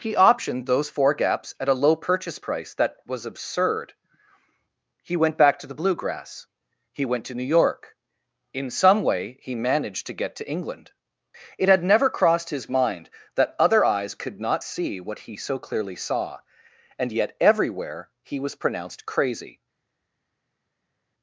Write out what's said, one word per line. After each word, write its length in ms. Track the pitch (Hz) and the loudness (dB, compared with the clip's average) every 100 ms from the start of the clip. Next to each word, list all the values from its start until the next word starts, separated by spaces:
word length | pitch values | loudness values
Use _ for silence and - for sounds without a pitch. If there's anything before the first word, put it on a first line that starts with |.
He 140 | 220 | -2
optioned 500 | 214 190 240 - 127 | 4 6 4 0 -6
those 240 | 131 131 147 | 0 0 0
four 240 | - 139 | 2 2
gaps 400 | 147 98 104 - - | 4 0 0 -4 -4
at 100 | 139 | 0
a 60 | |
low 200 | 131 143 | 4 4
purchase 440 | 160 - 180 175 143 | 2 0 -2 -2 -10
price 360 | - 85 80 | -6 -6 -6
that 220 | - 120 - | -2 -2 -2
was 200 | - 127 | -10 -8
absurd. 680 | 113 92 - - 180 90 - _ _ _ _ _ _ _ _ _ _ _ | -8 -10 -8 -2 0 -2 -6 _ _ _ _ _ _ _ _ _ _ _
He 140 | - 175 | -6 0
went 200 | 160 156 | 0 6
back 220 | 143 - | 4 4
to 80 | 131 | -12
the 80 | |
Bluegrass; 720 | 131 185 160 98 76 71 - - _ _ _ _ | -4 -2 -2 -4 -6 -10 -18 -20 _ _ _ _
he 120 | - | -6
went 200 | 131 120 | -2 -2
to 100 | 117 | -4
New 140 | 123 127 | -8 2
York; 480 | 165 127 - - _ _ _ _ _ _ | 4 4 0 -18 _ _ _ _ _ _
in 180 | - 135 | -8 -8
some 320 | - 185 208 | 4 4 6
way 360 | 139 92 101 131 | 2 0 -4 -10
he 120 | - | -8
managed 520 | 120 123 147 117 95 - | -4 0 0 -2 -8 -10
to 120 | 101 | -6
get 180 | 104 - | -6 -6
to 120 | - | -8
England. 440 | 160 127 - - _ _ _ _ - - - | -6 -6 -10 -14 _ _ _ _ -20 -20 0
It 100 | 185 | 4
had 160 | 190 | 4
never 260 | 180 214 262 | 6 4 4
crossed 400 | - 175 165 - | 4 4 4 0
his 200 | 143 120 | -8 -2
mind 400 | 131 123 90 80 - - | 0 2 -2 -12 -20 -8
that 220 | - 131 - | 0 0 2
other 240 | 175 220 | 4 4
eyes 320 | 120 101 104 | 4 2 -4
could 240 | - 131 98 | -8 -10 -6
not 240 | 110 151 | -2 -2
see 400 | - - 165 95 | -4 -6 -4 -4
what 200 | 90 107 | -8 -10
he 140 | - | -12
so 220 | 101 - 135 | -12 -6 -6
clearly 380 | - 113 98 | -4 -4 -4
saw 460 | 90 - 123 90 69 _ _ _ _ _ - | -8 -4 -4 -4 -10 _ _ _ _ _ -6
and 140 | 127 | -2
yet 240 | 110 104 _ | 0 -2 _
everywhere 680 | 175 214 147 92 80 80 - _ | 2 4 0 -2 -6 -8 -14 _
he 160 | - 139 | -10 -6
was 160 | 139 | -6
pronounced 500 | - 147 98 90 - | -2 -2 -2 -8 -10
crazy. 560 | - - 135 113 67 58 _ _ _ _ _ _ _ _ _ _ _ _ _ _ _ _ | -4 0 0 -2 -10 -18 _ _ _ _ _ _ _ _ _ _ _ _ _ _ _ _